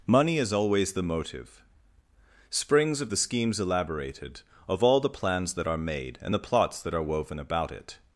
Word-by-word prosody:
Money 150 +4 +5
is 120 -7 0
always 100 -2 +2
the 95 - -2
motive 80 -3 -6 0.9
springs 150 0 +3
of 125 - -6
the 100 - -3
schemes 110 +2 +1
elaborated, 85 -8 -4 0.3
of 95 -1 -2
all 130 +3 +7
the 140 0 0
plans 90 -5 -2
that 80 - -4
are 80 0 0
made 75 -5 -6
and - - -2
the - - +2
plots - - +1
that 85 - -7
are 80 -1 0
woven 75 -1 -4
about 80 +1 -3
it! - - -14
95 Hz, 185 wpm, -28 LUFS, 80-115 Hz, 0.9 s, all